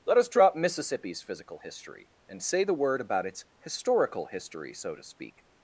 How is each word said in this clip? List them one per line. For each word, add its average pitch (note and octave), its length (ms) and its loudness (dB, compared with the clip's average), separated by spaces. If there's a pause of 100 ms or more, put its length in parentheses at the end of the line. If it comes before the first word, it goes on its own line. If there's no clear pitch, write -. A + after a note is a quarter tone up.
Let G#3+ 140 4
us A#3+ 100 4
drop - 280 6
Mississippi's D3+ 640 -2
physical E2+ 400 -12
history, - 480 -16 (160)
and F#2 160 -14
say F#3 220 0
the G3 100 0
word C3+ 280 0
about G2 240 0
its - 180 -10 (180)
historical F3 640 0
history D#2+ 460 -10
so E2 240 -8
to - 80 -20
speak. - 400 -16 (200)